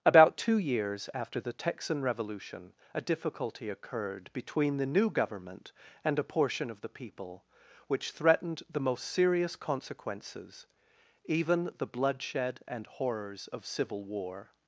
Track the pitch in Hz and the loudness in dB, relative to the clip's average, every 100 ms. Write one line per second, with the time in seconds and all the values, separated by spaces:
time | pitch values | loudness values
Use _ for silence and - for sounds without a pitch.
0 | 175 165 160 - - 226 165 120 104 101 | 10 12 10 8 2 2 2 2 0 -2
1 | - 131 120 127 120 - 175 - - 151 | -6 -6 -4 -6 -6 -4 -4 -4 -4 -2
2 | 131 110 107 104 - 95 90 _ - - | -2 -2 -4 -6 -10 -14 -14 _ -8 -8
3 | 131 160 165 - 123 - 110 98 - 120 | -2 -2 -2 -4 -6 -4 -8 -8 -6 -4
4 | 101 98 92 123 - 160 147 139 135 160 | -4 -6 -8 -10 -4 0 0 0 0 2
5 | 220 139 110 101 90 92 - _ - - | 2 2 0 -2 -10 -14 -16 _ -20 -6
6 | 147 151 - 165 135 - 131 107 - - | -2 -2 -2 0 0 0 -6 -8 -12 -12
7 | 120 - 92 90 _ _ - - _ 131 | -14 -12 -12 -12 _ _ -20 -20 _ -4
8 | - - 160 165 170 160 - 147 135 123 | -4 2 6 6 2 -8 -6 -2 0 -2
9 | - - 180 175 175 - - 135 - - | -4 2 4 4 -2 -4 -4 -4 -4 -8
10 | - 101 - 101 92 - - _ _ _ | -6 -8 -8 -14 -14 -18 -20 _ _ _
11 | _ _ - 160 151 170 175 - 120 120 | _ _ -2 0 2 2 0 -4 -6 0
12 | 135 131 - 139 127 127 - 120 107 - | 0 0 -6 -2 -4 -6 -10 -10 -10 -6
13 | 131 110 101 101 - 117 - - 123 101 | -4 -4 -6 -12 -10 -12 -8 -6 -4 -4
14 | 101 104 92 95 104 _ | -6 -6 -6 -10 -16 _